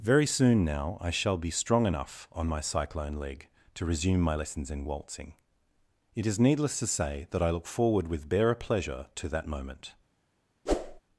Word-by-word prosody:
Very 135 +8 +6
soon 125 - +5
now 75 +1 -3
I 85 - -3
shall 95 +3 +2
be 85 -1 -5
strong 115 +7 +3
enough 75 -8 -4
on 80 0 -3
my 75 -1 -3
cyclone 75 0 -3
leg 70 -2 -9 0.3
to - - -6
resume 90 +2 +2
my 80 -2 +2
lessons 75 -1 -5
in 70 -2 -7
waltzing. 70 -1 -9 0.8
It 110 -1 -3
is 110 0 0
needless 145 +3 +5
to 115 - -2
say 70 -5 -1
that 95 - -1
I 85 - +4
look 85 0 -3
forward 110 -6 +2
with 80 -3 -6
bearer 115 +2 +4
pleasure 65 - -3
to - - -6
that 80 0 -4
moment. 65 -3 -10
85 Hz, 175 wpm, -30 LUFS, 75-110 Hz, 0.8 s, Very